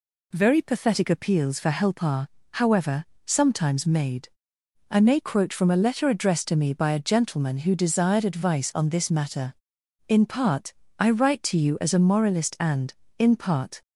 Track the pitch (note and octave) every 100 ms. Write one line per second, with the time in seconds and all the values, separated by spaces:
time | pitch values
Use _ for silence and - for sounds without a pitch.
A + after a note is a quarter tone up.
0 | _ _ _ E3 G#3 D#4 - A#3 A3+ G3
1 | F#3 E3+ - F#3 C#3 C#3 E3 D3 G3 -
2 | D#3+ C3+ C#3 - _ - A#3+ G#3 D3 C#3
3 | - - - - C#4+ - D3 C#3 E3 D#3+
4 | C#3 B2+ - _ _ _ _ _ _ G#3
5 | G#3+ D4 - G#3+ F#3 - F3+ F3+ A3 -
6 | D4 G3+ G3 E3 - D#3+ C#3+ C#3 D3+ D3+
7 | - A3 A#3+ D3 C#3 C3 E3 F3+ F3 F#3
8 | F3+ G#3 G#3+ E3+ F3+ D3+ C3+ E3 D#3 E3+
9 | - D#3 C#3+ D3 C3 - _ _ _ _
10 | - A3 G#3 B3 B3 C#3 - _ - -
11 | G#3 A3 C4+ C#4+ - F3 D3 D3 D#3+ F3+
12 | F3+ G#3 G#3+ F3+ D#3 - D#3+ C#3 C3 -
13 | - _ A#3 A3+ F#3+ C#3+ B2+ - _